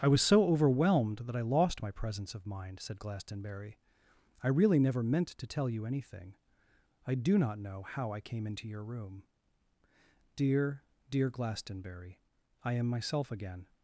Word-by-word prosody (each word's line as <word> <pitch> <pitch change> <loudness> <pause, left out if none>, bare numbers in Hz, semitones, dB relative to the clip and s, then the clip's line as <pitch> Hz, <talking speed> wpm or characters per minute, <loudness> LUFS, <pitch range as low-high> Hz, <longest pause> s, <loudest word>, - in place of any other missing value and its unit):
'I - - +5
was 140 -1 +7
so 205 0 +8
overwhelmed 150 - +4
that 120 0 -7
I 120 - -1
lost 150 +9 +2
my 105 - -5
presence 100 -1 -7
of 105 -3 -12
mind,' 95 -1 -10
said 105 -3 -9
Glastonbury. 105 0 -10 0.6
'I 125 - -1
really 165 +4 +6
never 130 -3 +3
meant 155 +9 +2
to 130 - -11
tell 135 +2 -2
you 110 -2 -4
anything. 105 -7 -8 0.7
I 130 - -1
do 175 - +3
not 110 - +1
know 95 -1 -10
how 115 +3 -5
I 105 0 -7
came 110 0 -7
into 105 +1 -7
your 105 -1 -9
room.' 105 -4 -11 1.1
'Dear, 140 0 +1 0.3
dear 135 -1 +1
Glastonbury, 95 -6 -8 0.4
I 120 - -1
am 120 0 0
myself 120 +4 -2
again. 95 -4 -10
115 Hz, 165 wpm, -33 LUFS, 100-135 Hz, 1.1 s, so